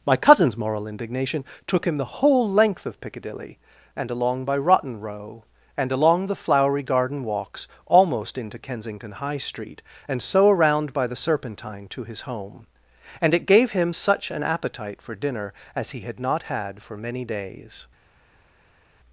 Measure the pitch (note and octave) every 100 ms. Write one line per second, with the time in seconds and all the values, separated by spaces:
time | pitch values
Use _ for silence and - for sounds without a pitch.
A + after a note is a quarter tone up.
0 | - C3 - D4 D3+ G#2+ G#2+ G#2+ G#2+ G#2
1 | A2+ B2 - D3+ - - - F3+ F3+ D3
2 | C3 - C#4+ C4 A3 G3 A3 F#3 - -
3 | A2 G#2+ G#2+ G#2+ - - _ _ _ -
4 | B2 A#2+ A#2+ B2+ C3 C#3 C#3+ F#3 C#3 A2
5 | G#2 G#2 G#2 A2+ _ _ _ - B2+ C3+
6 | D#3 F3 F#3+ - - D3 C#3 C#3 C3+ C3
7 | B2+ C#3+ A#2 G#2 G2+ - - - - F3
8 | F#3+ A#2+ - - A2 A#2+ - A#2+ A2 G#2
9 | G#2+ G2+ C#3 D3 - - G#2+ - _ -
10 | - B2+ - F#3+ G3+ F#3+ D#3 D3+ D3+ C#3+
11 | B2 A#2+ - D#3+ A#2+ G#2 A2+ G2+ G2+ -
12 | A#2 A2 - A#2 G2+ G#2 A2+ _ _ _
13 | - - D#3+ E3 D3+ G3+ B3+ G3 F3 E3
14 | - G3+ - D3+ D3 E3 C3 - G#2 -
15 | - G2+ C#3+ A#2 G2+ - - - A#2 B2
16 | A2 G#2+ B2+ D#3 - B2+ G2+ G2 - G#2
17 | A#2 B2 A#2+ G#2+ G2 G#2 - - - _
18 | _ _ _ _ _ _ _ _ _ _
19 | _